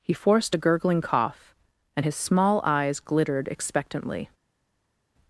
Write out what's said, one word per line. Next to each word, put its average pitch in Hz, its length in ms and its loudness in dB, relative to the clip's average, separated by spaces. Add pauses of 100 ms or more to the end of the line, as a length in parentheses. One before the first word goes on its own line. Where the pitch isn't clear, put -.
He 170 100 -2
forced 208 420 2
a 180 40 0
gurgling 170 440 2
cough, - 560 -2 (400)
and 147 80 -2
his 151 120 -2
small 196 520 2
eyes 143 340 0
glittered 147 480 -2
expectantly. - 800 -6 (1000)